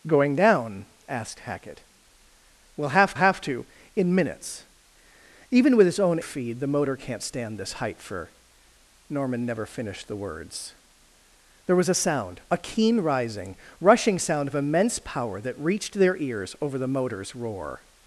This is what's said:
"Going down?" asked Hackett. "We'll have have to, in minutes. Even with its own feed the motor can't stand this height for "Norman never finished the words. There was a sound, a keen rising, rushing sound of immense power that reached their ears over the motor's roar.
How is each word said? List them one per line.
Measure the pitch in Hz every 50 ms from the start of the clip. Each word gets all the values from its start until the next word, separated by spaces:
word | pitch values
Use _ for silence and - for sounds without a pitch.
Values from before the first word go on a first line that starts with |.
| -
"Going | 160 160 143 139 143 139
down?" | 143 190 226 208 147 117 113 101 95 98 - _ _ _
asked | - 143 120 107 - - -
Hackett. | - 123 95 - - 101 76 - - _ _ _ _ _ _ _ _ _ _ _ _ _ _ _ _ _ _
"We'll | - 147 139
have | 135 185 196 190 -
have | 131 180 190 185 -
to, | - 151 131 120 - _ - - - - _
in | 214 185 175
minutes. | 180 190 160 127 - - - - - - - _ _ _ _ _ _ _ _ _ _ - - - - - - _
Even | 254 247 247 302 254
with | 226 196
its | 180 160 -
own | 202 175 170 165
feed | - - - 147 123 117 117 123
the | 143 139
motor | 143 147 147 135 135
can't | 127 - - 120 101
stand | - - - 131 120 110 110 98
this | 95 - -
height | - 127 110 90 -
for | - - 104 90 80 - _ _ _ _ _ _ _ _ _ _ _ _ _ _ _ _
"Norman | 151 143 139 127 127 117 123
never | 120 117 113 107
finished | - - - 120 101 95 - -
the | - 110
words. | 101 101 95 78 80 80 - - - - - - _ _ _ _ _ _ _ _ _ _ _ _ _ _ _ _ _ _
There | - 180
was | 180 175 180
a | 175
sound, | - - 185 156 131 104 90 90 - - -
a | 180 175
keen | - - - 226 220 226 240 226
rising, | 170 156 139 131 120 117 107 104 90 95 95 - - - - _
rushing | 165 190 233 226 - 247 190 170
sound | - - 160 147 143 139
of | 139
immense | 143 139 147 156 170 208 240 - -
power | - - - 143 120 113 92 98
that | 107 127 120 -
reached | 147 165 202 208 - - -
their | 202 190 185 185 -
ears | 151 131 117 104 92 - - -
over | 151 143 131 131
the | 131
motor's | 131 135 135 127 127 117 95 98 - -
roar. | 123 120 113 104 92 82 71 64 - _ _ _ _ _